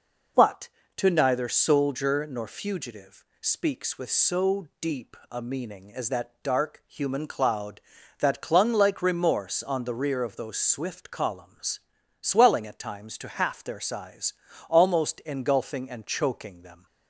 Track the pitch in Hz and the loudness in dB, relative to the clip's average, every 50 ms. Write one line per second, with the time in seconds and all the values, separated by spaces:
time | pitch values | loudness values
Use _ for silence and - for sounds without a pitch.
0 | _ _ _ _ _ _ _ 247 - - - _ - - _ _ _ _ _ - | _ _ _ _ _ _ _ 6 6 6 4 _ -18 -20 _ _ _ _ _ 0
1 | - 190 175 160 139 131 127 120 123 117 - - - - 151 143 143 143 135 - | 0 2 4 4 4 4 2 0 -2 -2 -2 -2 4 4 4 4 4 2 -2 -2
2 | 139 139 139 143 151 151 135 123 113 101 - - - 202 202 170 - 127 104 101 | -2 0 0 -2 -4 -4 -6 -6 -6 -6 -10 -8 -6 -4 -4 -4 -6 -8 -12 -14
3 | 92 95 - - _ _ _ _ - - - _ - 156 131 _ - - - - | -18 -18 -20 -20 _ _ _ _ -6 -6 -4 _ -2 -2 -2 _ -8 -10 -8 -8
4 | 131 - - - - - 180 180 190 190 196 202 175 - _ _ - 165 151 131 | -8 -4 -2 -2 0 0 0 2 2 2 0 0 -4 -12 _ _ -4 -4 -4 -4
5 | 113 _ - - - _ - 120 117 120 135 131 123 107 104 95 95 104 110 131 | -6 _ -20 -20 -18 _ -8 -8 -6 -6 -6 -6 -6 -8 -10 -14 -16 -12 -10 -8
6 | 120 - 131 120 120 - _ _ _ 139 127 135 151 151 - - _ _ - - | -4 -2 -2 -4 -4 -6 _ _ _ -2 0 0 0 -2 -8 -20 _ _ -6 -4
7 | 143 139 131 139 156 147 - - 135 123 110 104 104 104 104 - _ _ - - | -4 -2 -2 -4 -6 -8 -2 0 0 0 0 -2 -6 -10 -12 -16 _ _ -20 -20
8 | - - _ _ - 139 131 - - - 156 180 214 240 233 208 202 202 196 - | -20 -20 _ _ 2 2 2 0 -2 4 6 6 6 6 4 4 4 4 2 0
9 | 175 185 175 170 175 170 131 107 98 98 - - - - 135 131 123 123 117 120 | 0 0 0 2 2 2 2 2 -2 -6 -8 -8 -4 -2 -4 -2 -2 -4 -4 -2
10 | 139 143 135 127 123 110 - - 117 110 104 - - - - - 156 185 - - | -2 -2 0 0 -2 -4 -4 -8 -8 -6 -4 -2 -2 -2 -2 -2 -4 -6 -8 -10
11 | _ - - - 151 117 98 92 90 - - _ - - - - _ _ _ _ | _ -16 -6 -2 -2 -2 -2 -6 -14 -20 -20 _ -8 -8 -8 -8 _ _ _ _
12 | _ _ _ _ - - - 208 247 233 160 120 107 107 - _ - 120 104 101 | _ _ _ _ -6 0 6 6 6 6 6 2 -4 -8 -12 _ -10 -10 -10 -10
13 | 104 110 - - - 117 - - 185 147 - - - 127 113 104 - - 127 104 | -12 -14 -12 -12 -12 -12 -4 -2 -2 -2 -2 -8 -8 -10 -8 -8 -8 -8 -8 -8
14 | 92 92 98 - - - - _ _ _ - - - - 160 165 180 190 185 165 | -10 -12 -12 -8 -8 -8 -8 _ _ _ -20 -20 -6 4 6 6 6 8 4 2
15 | 156 - - - - 156 143 135 123 143 139 135 - - - 135 131 123 127 113 | 0 0 -4 -8 -10 -8 -6 -2 0 2 2 2 2 -2 -6 -6 -6 -8 -10 -12
16 | 107 - - - 156 135 120 _ - 104 92 87 87 90 85 85 92 _ _ _ | -8 -8 -2 0 0 0 -2 _ -10 -14 -14 -14 -20 -20 -20 -20 _ _ _ _
17 | _ | _